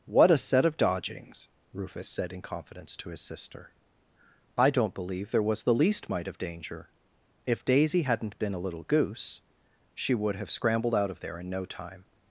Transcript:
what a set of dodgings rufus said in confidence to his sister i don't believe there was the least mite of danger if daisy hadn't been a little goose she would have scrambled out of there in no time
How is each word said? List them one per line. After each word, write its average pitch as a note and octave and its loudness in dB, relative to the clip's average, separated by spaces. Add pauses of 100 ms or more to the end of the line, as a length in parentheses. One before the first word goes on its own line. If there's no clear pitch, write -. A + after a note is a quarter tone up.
what C#3+ 6
a D#3 6
set C3+ 4
of D#3 0
dodgings - -2 (240)
rufus F#2+ -6
said F2+ -2
in F#2 -10
confidence F2 -10
to - -10
his E2+ -4
sister - -6 (840)
i C3+ 6
don't A2+ 0
believe F#2 -6
there A2 2
was G#2+ 0
the A#2+ 4
least F3+ 2
mite F2+ -2
of F#2 -10
danger E2+ -8 (560)
if A#2+ 0
daisy D3 4
hadn't A#2 -2
been G#2 0
a F2+ -4
little E2+ -4
goose A#2+ 0 (540)
she - 0
would G#2 0
have F#2+ -8
scrambled A2+ 0
out G2+ 2
of F#2 -10
there E2+ -8
in F2+ -8
no F#2 -4
time F2+ -12 (260)